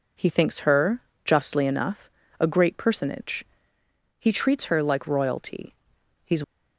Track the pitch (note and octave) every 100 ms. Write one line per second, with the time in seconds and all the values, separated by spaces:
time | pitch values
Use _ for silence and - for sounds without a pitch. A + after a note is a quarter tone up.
0 | _ _ F3+ - E3 - - C#3+ E3 A#3+
1 | _ _ - D3+ - D3 C#3 C3+ D3 G3+
2 | - _ _ _ E3 F#3 F3 - A3+ G#3+
3 | C#3 - - - - _ _ _ _ _
4 | _ _ A3+ G3+ - C4+ - D#3+ D3 C3+
5 | - C#3+ C3+ B2+ - - - _ _ _
6 | _ _ _ D#3+ D3 _ _